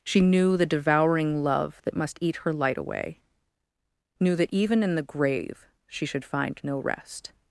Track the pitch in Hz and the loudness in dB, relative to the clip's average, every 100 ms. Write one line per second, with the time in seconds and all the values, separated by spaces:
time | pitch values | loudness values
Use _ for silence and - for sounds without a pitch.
0 | - 202 185 185 185 185 170 156 151 151 | 2 4 6 4 4 2 2 2 2 4
1 | 160 165 156 151 143 139 147 - - 165 | 4 2 0 0 0 0 -2 -6 -6 -4
2 | 156 - 170 - 170 151 135 - - 52 | -6 -2 -4 -2 -4 -2 -2 -2 -6 -6
3 | - 165 _ _ _ _ _ _ _ _ | -8 -12 _ _ _ _ _ _ _ _
4 | _ _ 180 170 170 196 208 226 196 165 | _ _ 0 2 0 0 2 2 2 0
5 | 143 147 139 135 - - _ _ _ - | -2 0 0 0 -6 -12 _ _ _ -8
6 | 147 139 - 143 139 - 143 139 - - | -6 -6 -4 -4 -4 -4 -6 -4 -4 -6
7 | - - - _ _ | -10 -18 -18 _ _